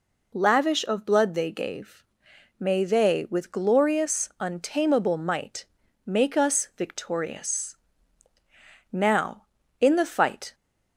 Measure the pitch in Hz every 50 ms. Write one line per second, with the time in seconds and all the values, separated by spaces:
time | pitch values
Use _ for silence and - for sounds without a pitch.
0 | _ _ _ _ _ _ - 196 185 202 226 262 285 320 311 - - - 220 208
1 | 214 - 208 208 220 196 165 170 165 165 - - - - 92 - - - - -
2 | _ _ _ _ _ - - - _ _ _ _ 185 190 190 190 190 175 214 233
3 | 220 196 165 160 156 - 170 175 175 _ - 196 180 202 226 269 285 302 302 311
4 | 311 302 - - - - _ _ 190 180 175 175 175 - - 285 311 311 285 240
5 | 185 185 170 160 160 175 175 151 - - _ - - _ _ _ _ _ _ _
6 | _ 202 185 214 262 277 - 302 285 285 277 - - - _ _ 180 - _ -
7 | - - 170 165 160 - - - - - - - - - - _ _ _ _ _
8 | _ _ _ _ _ _ _ _ _ _ _ _ - - - _ _ _ - 185
9 | 196 214 220 185 - - - - _ _ _ _ _ _ _ _ 240 269 311 349
10 | 339 339 - - 170 135 - - - - _ _ _ _ _ _ _ _ _